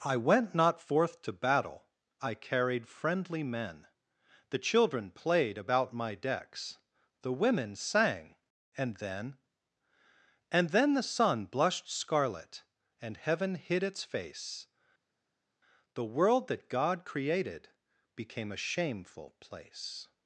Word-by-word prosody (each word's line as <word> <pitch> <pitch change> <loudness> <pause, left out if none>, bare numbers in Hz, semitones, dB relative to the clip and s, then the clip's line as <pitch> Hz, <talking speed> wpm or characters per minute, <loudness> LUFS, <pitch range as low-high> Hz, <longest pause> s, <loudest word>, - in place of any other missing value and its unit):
"I 135 -3 +1
went 205 - +4
not 165 0 +5
forth 165 +2 +1
to - - -6
battle, 90 - +1 0.3
I - - -2
carried 125 -2 -1
friendly 165 +2 -2
men, 115 - -6 0.6
The - - -2
children 130 - +3
played 155 - +2
about 125 +4 +1
my 115 -3 -4
decks, 130 +2 -5 0.4
The 130 - -4
women 155 - +1
sang - - +2 0.4
and 130 -5 -3
then 105 +7 -7 1.1
And 175 0 +4
then 280 +9 +6
the 260 -5 +1
sun 200 - +2
blushed - - +1
scarlet - - -1 0.4
And 115 -2 -9
Heaven 175 +5 -1
hid 180 +1 -1
its 195 0 -3
face, - - -7 1.3
The 120 - -4
world 200 - +3
that - - -5
God 180 0 0
created 155 +6 -2 0.5
Became 110 -3 -8
a 95 - -6
shameful 130 - -4
place! - - -11
150 Hz, 120 wpm, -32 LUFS, 115-180 Hz, 1.3 s, then